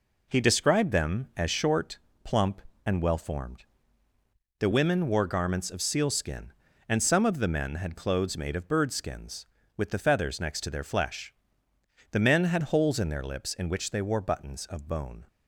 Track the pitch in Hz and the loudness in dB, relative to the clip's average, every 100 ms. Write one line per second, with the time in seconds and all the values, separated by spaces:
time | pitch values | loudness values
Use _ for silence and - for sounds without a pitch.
0 | _ _ _ 127 120 - 147 190 196 98 | _ _ _ 4 4 4 4 4 4 2
1 | 78 101 135 - 85 - 156 156 - - | 2 -2 -4 -4 -2 0 2 0 -2 -14
2 | _ _ - 113 98 101 - _ - 92 | _ _ 0 2 2 0 -16 _ -2 0
3 | 85 82 - 76 62 64 - _ _ _ | 2 0 -2 -6 -8 -12 -20 _ _ _
4 | _ _ _ _ _ _ 104 120 160 180 | _ _ _ _ _ _ 2 4 4 2
5 | 156 107 92 95 90 92 - 92 - 143 | 2 2 2 0 0 -2 -4 -6 -4 0
6 | 147 - - 64 64 _ _ _ - 113 | 0 -2 -6 -10 -12 _ _ _ -2 0
7 | - 175 226 160 101 78 67 78 90 85 | 4 4 2 2 0 0 -2 -4 -6 -4
8 | 101 92 92 85 73 80 - 160 143 - | 0 2 0 -2 -4 -4 -2 -2 0 -4
9 | - 60 57 - - _ _ - 104 107 | -8 -10 -12 -14 -16 _ _ -6 -4 0
10 | 151 139 76 - 80 - 87 76 71 104 | 2 2 2 -2 -6 -6 -6 -6 -2 -2
11 | 71 - - _ _ _ _ _ _ _ | -2 -6 -14 _ _ _ _ _ _ _
12 | _ 107 113 156 180 170 151 156 156 135 | _ 2 4 4 4 0 2 2 2 2
13 | 82 73 67 67 - - 87 90 - 107 | -2 -2 -6 -8 -8 -6 -4 -2 -4 -4
14 | 98 110 98 85 71 67 - 85 71 82 | -2 -2 -2 -4 -6 -12 -10 -10 -6 -6
15 | 65 58 60 _ | -6 -10 -20 _